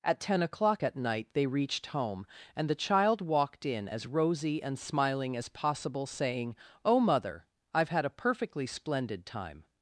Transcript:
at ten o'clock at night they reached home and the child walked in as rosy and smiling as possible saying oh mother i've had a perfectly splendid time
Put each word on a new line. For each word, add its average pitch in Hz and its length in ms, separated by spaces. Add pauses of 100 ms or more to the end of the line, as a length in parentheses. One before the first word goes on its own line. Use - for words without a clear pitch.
at 165 160
ten 190 220
o'clock 214 420
at 135 140
night 113 380
they 143 120
reached 135 420
home 104 380 (300)
and 147 140
the 151 60
child 202 440
walked 156 460
in 107 240
as 110 180
rosy 156 560
and 135 160
smiling 135 580
as 120 120
possible 139 580
saying 123 500 (300)
oh 240 140
mother 123 460 (280)
i've 160 160
had 160 160
a 139 40
perfectly 202 580
splendid 117 580
time 85 380 (180)